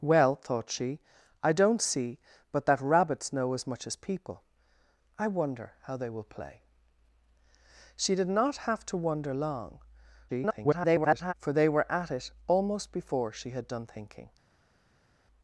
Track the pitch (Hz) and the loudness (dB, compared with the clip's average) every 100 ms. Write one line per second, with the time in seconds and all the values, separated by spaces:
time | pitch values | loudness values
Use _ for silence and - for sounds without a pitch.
0 | 147 160 131 139 - 120 - - 123 147 | 6 6 6 4 -2 -4 -2 -4 -4 -6
1 | _ _ _ _ 151 160 202 226 - 143 | _ _ _ _ 0 6 4 4 0 -2
2 | 120 117 _ - _ 147 - 135 135 165 | -4 -8 _ -20 _ -2 2 2 6 4
3 | 170 127 - 139 127 131 - 120 123 - | 4 -2 -4 -2 -2 -2 -4 -8 -8 -10
4 | - 190 - 87 _ _ _ _ _ _ | -6 -6 -8 -14 _ _ _ _ _ _
5 | _ - 214 185 147 120 104 _ - 131 | _ -6 -4 0 -2 -4 -12 _ -10 -6
6 | 120 110 104 - 73 - _ _ _ _ | -6 -8 -10 -12 -12 -14 _ _ _ _
7 | _ _ _ _ _ _ _ - - - | _ _ _ _ _ _ _ -20 -20 -6
8 | - 190 180 196 269 - - 220 - 180 | 0 0 2 2 2 0 -4 -4 -4 -4
9 | 165 151 147 135 151 135 95 - - - | -2 -2 -4 -4 -4 -4 -8 -16 -20 -20
10 | - - - 127 147 - 110 156 170 165 | -20 -20 -8 -4 -4 0 0 2 4 4
11 | 151 151 180 - - 143 156 151 - 170 | 4 2 0 -4 -2 2 4 4 0 -2
12 | 175 127 - - - 185 202 208 - 180 | -4 -8 -8 -12 0 2 2 -4 -6 -10
13 | - 135 113 - 123 127 117 120 117 110 | -2 -2 -2 -6 -8 -8 -6 -8 -8 -14
14 | 104 - 120 _ _ _ _ _ _ _ | -16 -18 -20 _ _ _ _ _ _ _
15 | _ _ _ _ | _ _ _ _